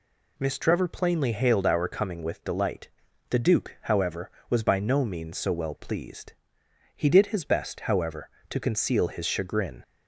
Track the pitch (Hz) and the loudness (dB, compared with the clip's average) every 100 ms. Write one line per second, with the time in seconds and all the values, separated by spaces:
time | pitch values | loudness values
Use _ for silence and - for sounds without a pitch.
0 | _ _ _ _ 135 - - 170 180 - | _ _ _ _ -4 0 0 2 0 -2
1 | 175 170 131 110 123 104 92 85 87 - | -2 0 0 2 2 4 4 2 -2 -4
2 | 98 85 82 - - 90 98 - - _ | -4 -4 -6 -4 -4 -2 -2 -4 -16 _
3 | _ _ _ 123 120 165 - - - 104 | _ _ _ 0 4 2 2 -14 0 2
4 | 92 82 - _ _ 120 110 98 104 139 | 2 -4 -10 _ _ 0 2 2 2 0
5 | 123 87 80 82 98 85 80 73 - 101 | 0 -4 -6 -4 -2 -2 -4 -6 -6 -6
6 | 58 - - _ _ _ _ _ _ _ | -6 -14 -18 _ _ _ _ _ _ _
7 | 147 175 202 202 - 80 - - - 101 | 6 6 6 -2 0 -2 -2 -10 0 0
8 | 82 78 - _ _ 131 127 110 - 120 | 0 -6 -14 _ _ -4 -2 -4 0 0
9 | 87 - 82 - 92 107 90 62 - _ | 0 -2 -4 -4 -2 -2 -2 -8 -20 _